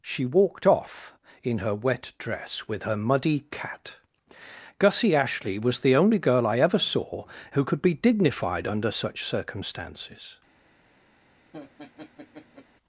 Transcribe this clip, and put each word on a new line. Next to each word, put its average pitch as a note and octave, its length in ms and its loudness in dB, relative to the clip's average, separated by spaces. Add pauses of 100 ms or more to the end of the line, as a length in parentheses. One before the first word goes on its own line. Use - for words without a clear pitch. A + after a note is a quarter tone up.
She - 240 -4
walked E3 400 2
off - 480 2 (300)
in A#2+ 160 -2
her G#2 160 -2
wet B2 420 -4
dress - 500 -10
with G#2 160 -6
her G#2+ 120 -2
muddy C3+ 440 0 (120)
cat. - 460 -14 (800)
Gussie G3 380 4
Ashley A2+ 420 -2
was A#2+ 220 0
the B2+ 140 4
only G3 240 6
girl B2 300 2
I A2+ 120 0
ever F3+ 180 4
saw - 480 -2 (260)
who C#3+ 120 2
could C#3+ 180 0
be A#2+ 140 2
dignified A#2+ 760 0
under G#2+ 240 -2
such - 320 -6
circumstances. - 1120 -10 (2500)